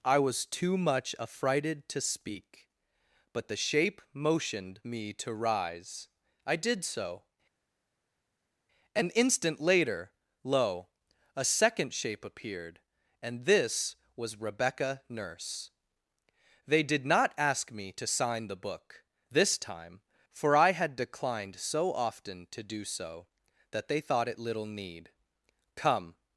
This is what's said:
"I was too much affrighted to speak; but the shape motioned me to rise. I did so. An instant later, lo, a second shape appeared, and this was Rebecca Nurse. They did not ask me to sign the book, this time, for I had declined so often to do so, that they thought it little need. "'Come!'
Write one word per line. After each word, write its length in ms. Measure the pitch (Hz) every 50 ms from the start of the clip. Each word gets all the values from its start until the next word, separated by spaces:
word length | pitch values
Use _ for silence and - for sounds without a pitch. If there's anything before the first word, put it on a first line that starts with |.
| -
"I 140 | 127 135
was 300 | 143 139 131 123 - -
too 300 | _ - - 175 180 190
much 380 | 190 180 156 135 131 - - - -
affrighted 680 | 117 - - - - 131 135 147 143 160 160 147 - -
to 120 | - 143
speak; 720 | - - - - _ - 104 90 _ _ - - - _ _ _ _ _ _ _ _ _ _ _ _ _ _
but 160 | 117 - -
the 60 | 107
shape 460 | - - - 151 151 165 208 - - - _ _
motioned 680 | 139 147 151 160 160 - - - 101 95 95 95 107 _
me 300 | 120 120 117 107 104 104
to 180 | - - 123
rise. 760 | 113 107 113 113 110 101 90 85 85 87 90 - - - - _ _ _ _ _ _ _ _
I 120 | - 156
did 280 | 165 165 233 240 190 160
so. 420 | - - - 101 87 90 98 _ _ _ _ _ _ _ _ _ _ _ _ _ _ _ _ _ _ _ _ _ _ _ _ _ _ _ _ _ _ _ _ _ _
An 180 | _ - 170 175
instant 500 | - 226 247 262 - - - 165 151 -
later, 500 | 147 175 190 180 160 123 101 85 90 - _ _ _ _ _ _ _
lo, 440 | 127 135 135 123 104 92 87 92 _ _ _ _ _ _ _ _ _ _
a 80 | 135 131
second 480 | - - - 220 233 233 - 156 123
shape 320 | - - - 117 104 - -
appeared, 560 | 104 _ - - 110 98 87 85 85 85 - _ _ _ _ _ _ _ _
and 220 | - 120 120 120 123
this 520 | 160 208 196 131 113 - - - - - _ _ _ _
was 240 | - 117 110 107 104
Rebecca 640 | 110 107 101 - 127 131 - - 143 131 139 135 _ _
Nurse. 640 | 120 110 101 87 85 - - - - - - - _ _ _ _ _ _ _ _ _ _ _ _ _ _ _ _ _ _ _
They 160 | - 147 156
did 220 | 156 139 156 143 127
not 300 | 139 165 214 262 - -
ask 340 | - 147 143 135 - - -
me 220 | 117 107 98 95 -
to 120 | - 123
sign 420 | - - - 131 120 117 113 113 98
the 80 | 98
book, 480 | 90 - 101 87 - _ _ - - _ _ _ _ _ _
this 280 | - 147 196 196 - -
time, 420 | - - 95 85 82 85 87 - _ _ _ _ _ _
for 260 | _ - - 147 143
I 160 | 147 165 185
had 240 | 185 160 180 156 131
declined 640 | 120 123 - - - - 131 120 110 101 98 92 -
so 320 | - - - 151 175 185
often 540 | - - 120 113 - - _ 104 92 90 87 _
to 120 | - - 104
do 220 | 101 107 107 101
so, 400 | - - - 90 80 82 85 87 _ _ _ _ _ _ _ _ _
that 180 | - 110 - -
they 100 | 147
thought 320 | 156 151 - 139 120 120 120
it 80 | 110
little 300 | - 117 117 110 110 107
need. 420 | 107 107 104 98 90 85 82 82 - _ _ _ _ _ _ _ _ _ _ _ _ _
"'Come!' 380 | - - 151 127 101 90 85 - _ _ _ _